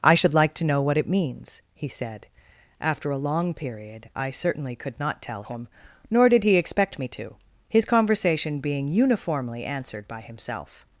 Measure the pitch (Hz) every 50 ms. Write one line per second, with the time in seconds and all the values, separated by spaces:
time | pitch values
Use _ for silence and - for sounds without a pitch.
0 | - 160 165 165 - 170 143 156 156 156 _ - 165 156 143 143 139 143 147 151
1 | - - 180 196 175 131 120 - - - - - _ _ _ _ 151 135 - -
2 | 123 113 110 101 - _ _ _ _ _ _ _ _ _ _ _ - 156 147 -
3 | - 151 143 135 139 143 151 165 175 180 165 - 151 127 113 107 107 107 110 113
4 | - - _ - 135 135 135 - - 175 - - 143 131 123 _ - 143 - -
5 | 143 147 - _ - - 113 101 104 - 123 117 123 - _ - - - _ _
6 | - - 214 240 247 247 240 233 190 214 190 180 170 - - - 196 - - -
7 | - - - - 104 104 - _ _ _ _ _ _ _ - 220 214 - 240 226
8 | 220 208 220 - - 175 160 151 - 156 147 143 139 147 143 139 139 143 160 208
9 | 262 269 240 - - - 156 139 127 120 117 120 - - 143 135 127 - - 104
10 | 101 - 117 113 110 - 113 110 - - 117 95 71 - - - _ _ _ _